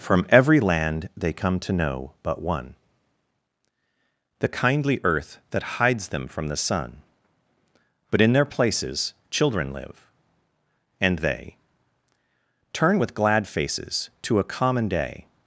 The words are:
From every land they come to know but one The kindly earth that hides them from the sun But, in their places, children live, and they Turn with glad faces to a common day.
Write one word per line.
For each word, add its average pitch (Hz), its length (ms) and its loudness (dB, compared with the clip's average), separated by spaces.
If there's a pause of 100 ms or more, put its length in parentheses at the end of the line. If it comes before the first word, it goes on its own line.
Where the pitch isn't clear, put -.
From 92 280 2
every 131 300 8
land 80 560 0
they 87 160 -2
come 92 280 -2
to - 120 -6
know 71 420 -2 (100)
but - 180 -4
one 71 320 -6 (1700)
The 117 80 0
kindly 139 560 0
earth 78 340 0 (120)
that - 260 -6
hides 120 320 0
them 67 180 -6
from 76 220 -8
the 73 80 -4
sun 73 460 -4 (1080)
But, 104 120 2
in 113 100 6
their 143 140 4
places, 98 680 -4 (180)
children 92 440 -2
live, - 340 -16 (960)
and 92 160 2
they 65 400 -4 (1120)
Turn 175 300 2
with 117 160 0
glad 107 320 2
faces - 600 -6 (140)
to - 160 0
a 95 60 2
common 127 440 -2
day. 78 380 -4 (200)